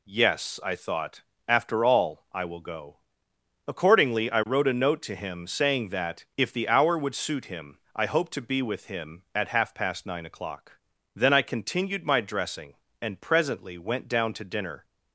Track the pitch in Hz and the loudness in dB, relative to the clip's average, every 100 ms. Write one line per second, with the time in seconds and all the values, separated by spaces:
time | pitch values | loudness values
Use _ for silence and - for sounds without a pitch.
0 | - 104 113 80 - - 98 90 - 85 | -6 2 4 2 -6 -6 -6 -4 -4 -4
1 | 78 - _ _ - 120 - 113 120 123 | -4 -12 _ _ 2 2 2 2 6 6
2 | 85 80 _ 95 87 85 85 80 73 - | 4 -6 _ -8 -6 -8 -10 -10 -12 -20
3 | _ _ _ _ _ _ - 131 185 214 | _ _ _ _ _ _ -10 2 6 6
4 | 139 113 113 113 107 135 139 123 135 156 | 6 2 2 0 2 2 2 2 2 0
5 | - 92 98 87 87 - 143 135 104 92 | -4 -8 -6 -8 -8 0 0 0 -2 -4
6 | 85 - - - 123 120 110 123 156 170 | -4 -8 -12 -2 -2 0 2 4 4 2
7 | 139 - - 143 - 87 73 71 _ - | -2 -4 -4 -4 -6 -12 -12 -20 _ -4
8 | 107 151 170 143 113 135 120 98 - 95 | 0 0 0 -8 -2 -2 0 -4 -6 -8
9 | 78 82 _ 104 101 117 110 - 98 87 | -8 -12 _ -4 0 0 0 -2 -4 -4
10 | 101 87 82 - 85 73 - _ _ _ | -8 -8 -8 -8 -8 -8 -16 _ _ _
11 | _ 98 127 139 135 120 101 175 196 196 | _ 0 4 4 2 -6 -4 -4 -4 -4
12 | 160 135 101 104 90 - 73 _ _ _ | 0 0 0 -4 -4 -8 -14 _ _ _
13 | 113 98 - 165 147 113 95 87 90 123 | -8 -8 2 2 2 -4 -8 -10 -4 -6
14 | 117 120 113 107 98 107 92 73 _ _ | -2 -2 -2 -4 -6 -6 -6 -10 _ _
15 | _ | _